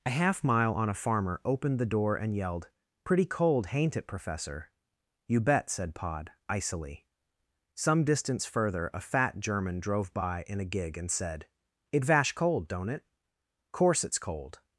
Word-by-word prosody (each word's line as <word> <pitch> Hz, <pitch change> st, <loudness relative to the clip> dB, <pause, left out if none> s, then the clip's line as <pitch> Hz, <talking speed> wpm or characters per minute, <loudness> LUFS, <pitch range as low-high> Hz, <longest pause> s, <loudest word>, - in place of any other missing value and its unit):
A -, -, +1 dB
half 175 Hz, +9 st, +2 dB
mile 115 Hz, -5 st, +4 dB
on 110 Hz, +1 st, 0 dB
a 100 Hz, -, 0 dB
farmer 100 Hz, -4 st, -1 dB
opened 135 Hz, +1 st, 0 dB
the 125 Hz, -, +1 dB
door 105 Hz, 0 st, +1 dB
and 110 Hz, +1 st, -3 dB
yelled: 90 Hz, -4 st, -4 dB, 0.3 s
"Pretty 185 Hz, 0 st, +4 dB
cold, 150 Hz, -, +2 dB
hain't 145 Hz, -, 0 dB
it, -, -, -6 dB
Professor?" 95 Hz, -3 st, -8 dB, 0.6 s
"You 120 Hz, 0 st, +3 dB
bet," 145 Hz, +5 st, +3 dB
said 90 Hz, -5 st, -3 dB
Pod, 80 Hz, -4 st, -7 dB, 0.2 s
icily. 85 Hz, -8 st, -4 dB, 0.7 s
Some 155 Hz, +1 st, +4 dB
distance 135 Hz, -4 st, +1 dB
further 100 Hz, -7 st, -1 dB
a 90 Hz, -, -7 dB
fat 130 Hz, -6 st, +1 dB
German 100 Hz, -4 st, -2 dB
drove 100 Hz, -1 st, -2 dB
by 90 Hz, -3 st, -3 dB
in 100 Hz, 0 st, -6 dB
a 95 Hz, -, -4 dB
gig 90 Hz, -3 st, -5 dB
and 90 Hz, +1 st, -4 dB
said: 80 Hz, -5 st, -3 dB, 0.4 s
"It 145 Hz, -3 st, +2 dB
vash 145 Hz, -4 st, +6 dB
cold 170 Hz, -, 0 dB
don't 90 Hz, -1 st, -5 dB
it?" -, -, -6 dB, 0.7 s
"'Course 180 Hz, -3 st, +5 dB
it's -, -, 0 dB
cold!" -, -, -9 dB
105 Hz, 170 wpm, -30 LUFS, 90-135 Hz, 0.7 s, vash